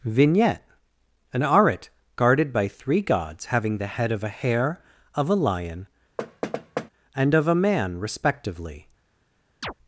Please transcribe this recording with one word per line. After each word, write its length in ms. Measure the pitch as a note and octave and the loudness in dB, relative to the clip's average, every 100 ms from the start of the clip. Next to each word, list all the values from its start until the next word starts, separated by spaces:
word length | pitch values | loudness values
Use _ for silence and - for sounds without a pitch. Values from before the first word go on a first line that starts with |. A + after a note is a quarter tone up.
Vignette: 600 | A#2 A2+ D3 F3+ A3+ F#2+ _ _ _ _ _ _ _ | 0 4 4 6 2 0 _ _ _ _ _ _ _
An 100 | B2+ | -4
Arit 480 | C#3+ E3 G3 F#2 - _ _ | 2 4 4 0 -10 _ _
guarded 360 | - B2 C3+ D3+ | 2 4 4 2
by 160 | A#2+ G2+ | 0 -2
three 340 | - - F3 | -4 -2 0
gods 440 | G3 G2+ D#2 D#2 | 2 0 -2 -12
having 320 | - A#2+ G#2+ G#2 | -4 -2 0 -4
the 80 | |
head 260 | G2+ - A#2 | -4 -4 -2
of 120 | G#2+ | -2
a 60 | G#2+ | -4
hare, 520 | - B2+ A#2 C3+ F3 _ _ _ | -4 -2 0 0 -4 _ _ _
of 140 | - D3 | -4 0
a 60 | |
lion, 520 | G3+ B2+ F2+ F2 F2 F#2+ _ _ - - _ - - - - - _ _ | 0 0 -2 -6 -10 -14 _ _ -12 -12 _ -8 -8 -8 -10 -10 _ _
and 180 | C3+ C#3 | -2 2
of 140 | D#3 D3+ | 2 2
a 80 | |
man 440 | E3+ G3 F#3 F#2+ F2 | 2 2 0 -2 -6
respectively. 880 | G#2+ - D3 C3+ G#2 E2+ E2 D2 - _ _ _ _ _ _ _ - - | -8 -2 -2 -2 -8 -8 -12 -14 -20 _ _ _ _ _ _ _ -14 -14